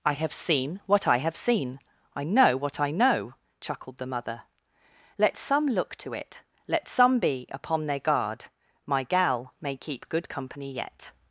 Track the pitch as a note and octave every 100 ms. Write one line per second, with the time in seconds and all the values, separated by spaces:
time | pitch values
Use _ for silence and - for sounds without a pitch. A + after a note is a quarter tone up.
0 | D3+ C#3+ D#3 - - C#3+ C3+ F#3+ - G3
1 | D#3+ B2+ D#3 - - A3+ B2+ C3 _ _
2 | _ - D3 A3 G#3 C3 C#3 - D3 E3
3 | B3+ D3+ G#2+ - _ _ - C#3 - B2+
4 | C3 B2 A#2 A#2 - _ _ _ _ _
5 | _ - G#3 - - C#4+ D4 G#3 - -
6 | C3+ A2+ - - _ _ - - - -
7 | B3+ B3+ E3+ C3 B2 - - D#3+ D3+ C#3+
8 | - C#3 G#2+ A2 - _ _ _ - C#3
9 | B2+ F3+ F3 B2 B2+ _ D3 C3+ - C3+
10 | - E3 - - C3 C#3+ C#3 B2+ - -
11 | - _ _